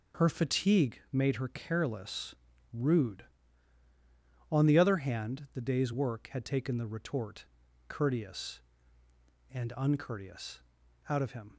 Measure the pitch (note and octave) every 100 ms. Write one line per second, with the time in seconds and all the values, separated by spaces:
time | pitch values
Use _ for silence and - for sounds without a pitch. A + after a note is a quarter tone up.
0 | _ - E3 - D#3 - G3 G#3 C3 -
1 | _ C3 C3+ A2+ B2+ - - E3+ D3 G#2
2 | F#2+ - - - _ _ _ A#2 C3 E3+
3 | A#2+ F#2 - _ _ _ _ _ _ _
4 | _ _ _ _ _ D3+ D3+ D3+ F#3 F#3
5 | C3+ A2+ A2 C3 D3 - A#2+ B2+ B2+ A#2+
6 | C3+ A2+ - C3 - C#3 C3 A#2+ A2+ A2
7 | - C#3 G#2+ - - _ _ _ _ -
8 | C#3+ B2 G2 - - - _ _ _ _
9 | _ _ _ _ _ C3 A#2+ A#2 C#3 C#3+
10 | - A2 F#2+ F2 - - _ _ _ _
11 | - C#3+ C3 A#2+ G#2